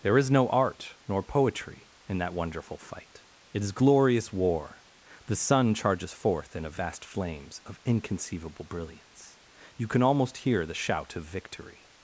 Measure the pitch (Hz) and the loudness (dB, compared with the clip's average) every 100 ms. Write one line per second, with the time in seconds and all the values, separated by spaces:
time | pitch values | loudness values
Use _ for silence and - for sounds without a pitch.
0 | 98 123 131 135 123 127 131 - - - | 6 4 6 4 6 4 2 -2 -16 -14
1 | - 98 - 143 131 - - - - - | -2 -2 0 2 2 0 -12 -16 -20 -20
2 | - 92 87 87 82 80 - - - - | -6 -4 -2 -2 -4 -6 -10 -14 -12 -16
3 | - - - - - 107 101 - 131 139 | -16 -20 -20 -20 -8 -4 -4 4 6 6
4 | 135 120 - 95 92 82 71 - - - | 6 4 0 0 2 0 -4 -18 -20 -20
5 | - - - 104 - 135 120 107 104 90 | -20 -18 -4 -2 2 4 4 2 0 0
6 | 92 - 113 82 - - 78 73 87 - | -4 -2 0 0 -4 -10 -8 -6 -6 -8
7 | - 98 90 76 69 - - 104 - 117 | -10 -6 -6 -6 -12 -16 -16 -8 0 0
8 | - 95 - 90 80 - 82 87 80 - | 0 -6 -6 -8 -10 -12 -10 -8 -8 -14
9 | - - - - - - - - 113 123 | -20 -20 -20 -20 -20 -20 -20 -8 0 4
10 | 127 143 127 - 135 107 80 82 - 82 | 4 4 2 0 0 2 0 -4 -2 -2
11 | 73 87 78 92 - - 73 - - - | -4 -12 -8 -10 -10 -16 -16 -20 -20 -20